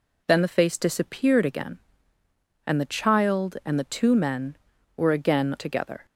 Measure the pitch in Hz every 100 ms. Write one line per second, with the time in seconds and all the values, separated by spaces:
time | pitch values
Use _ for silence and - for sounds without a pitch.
0 | _ _ - 165 180 - 170 - 170 -
1 | - - 262 262 151 - - - _ _
2 | _ _ _ _ _ _ - 151 143 -
3 | 220 214 208 196 190 - - 147 139 -
4 | 233 240 143 127 135 151 _ _ _ -
5 | 160 151 147 147 139 - 147 - - -
6 | _